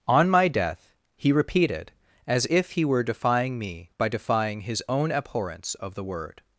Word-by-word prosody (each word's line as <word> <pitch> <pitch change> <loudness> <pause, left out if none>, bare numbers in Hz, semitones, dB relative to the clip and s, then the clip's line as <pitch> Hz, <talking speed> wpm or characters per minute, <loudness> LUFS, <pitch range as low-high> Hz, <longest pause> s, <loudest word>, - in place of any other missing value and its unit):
On 165 +5 +6
my 185 0 +7
death,' 170 - -2 0.3
he 140 - +3
repeated, 155 +3 +1 0.3
as 125 +2 +2
if 180 +2 +2
he 165 -4 +1
were 130 -3 +2
defying 120 +2 0
me 90 -5 -9
by - - +2
defying 110 -2 -1
his 115 +1 -3
own 145 +5 0
abhorrence 145 - -4
of 95 -1 -11
the 100 - -8
word. 85 -5 -9
125 Hz, 175 wpm, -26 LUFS, 105-155 Hz, 0.3 s, my